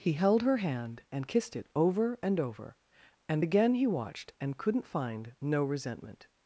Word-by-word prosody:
He 175 Hz, -4 st, +2 dB
held 195 Hz, +8 st, +5 dB
her 265 Hz, +2 st, +4 dB
hand 120 Hz, -, -4 dB
and 135 Hz, 0 st, -5 dB
kissed 235 Hz, +6 st, 0 dB
it -, -, -8 dB
over 205 Hz, +10 st, +3 dB
and 195 Hz, -2 st, +1 dB
over, 120 Hz, -7 st, -5 dB, 0.5 s
and 155 Hz, +2 st, +2 dB
again 210 Hz, +8 st, +5 dB
he 260 Hz, +2 st, +2 dB
watched 200 Hz, -10 st, -3 dB
and 140 Hz, -1 st, -4 dB
couldn't 230 Hz, +3 st, -1 dB
find 115 Hz, -2 st, -6 dB
no 145 Hz, +1 st, +1 dB
resentment. 135 Hz, -4 st, -6 dB
160 Hz, 175 wpm, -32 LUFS, 135-215 Hz, 0.5 s, held